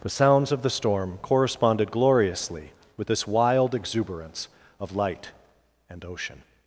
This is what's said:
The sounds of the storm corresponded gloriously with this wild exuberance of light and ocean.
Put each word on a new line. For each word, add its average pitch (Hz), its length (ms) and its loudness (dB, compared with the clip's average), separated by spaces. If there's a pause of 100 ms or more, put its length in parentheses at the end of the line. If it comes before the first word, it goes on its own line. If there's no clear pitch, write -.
The - 80 -8
sounds 139 420 4
of 131 120 -2
the 131 80 2
storm 95 500 -2
corresponded 117 680 2
gloriously 98 800 0 (260)
with 107 120 -6
this 110 200 -2
wild 120 480 2
exuberance 92 720 -6 (320)
of 95 180 -8
light 98 360 -4 (580)
and 87 160 -16
ocean. 87 380 -12 (220)